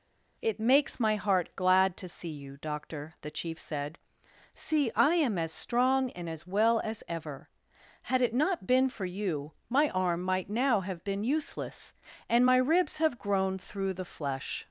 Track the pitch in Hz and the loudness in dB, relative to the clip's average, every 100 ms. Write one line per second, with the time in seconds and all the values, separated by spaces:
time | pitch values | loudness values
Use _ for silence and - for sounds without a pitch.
0 | _ _ _ _ 220 208 226 277 285 - | _ _ _ _ -4 -2 4 4 2 -2
1 | 220 214 202 185 - - 185 185 190 - | 0 0 2 2 0 -2 4 4 4 -2
2 | 180 - 170 151 139 139 156 151 - 151 | -10 -8 -8 -6 -8 -8 -4 -4 -4 -8
3 | 156 _ 151 - 170 160 - 147 147 165 | -8 _ -8 -6 -6 -8 -6 -4 -4 -8
4 | _ _ _ _ _ - - 311 269 - | _ _ _ _ _ -14 -2 0 2 2
5 | 277 349 269 190 160 - - 240 254 269 | 2 4 2 0 -2 -6 -4 0 2 2
6 | 262 - 170 160 - 196 226 233 214 220 | 0 -4 -6 -6 -2 2 4 2 0 -6
7 | - 165 151 139 - _ _ _ - _ | -6 -6 -4 -10 -14 _ _ _ -20 _
8 | - 254 247 240 330 370 185 254 262 - | -2 2 2 2 2 0 2 4 2 0
9 | 185 185 208 151 147 _ _ 254 302 185 | -4 -2 0 0 -4 _ _ 0 2 2
10 | 180 170 185 185 - 214 269 220 185 170 | 0 0 0 -2 -2 -2 2 2 0 -6
11 | - 196 220 311 - - 131 - - _ | -4 -2 0 0 -2 -6 -6 -8 -16 _
12 | - - - 233 247 254 254 349 311 - | -20 -20 0 2 4 4 4 2 2 0
13 | 311 247 202 196 190 190 - 202 196 185 | 0 0 0 2 2 -2 -6 -2 -2 -2
14 | 180 - 143 135 - - - | -6 -4 -2 -2 -4 -10 -8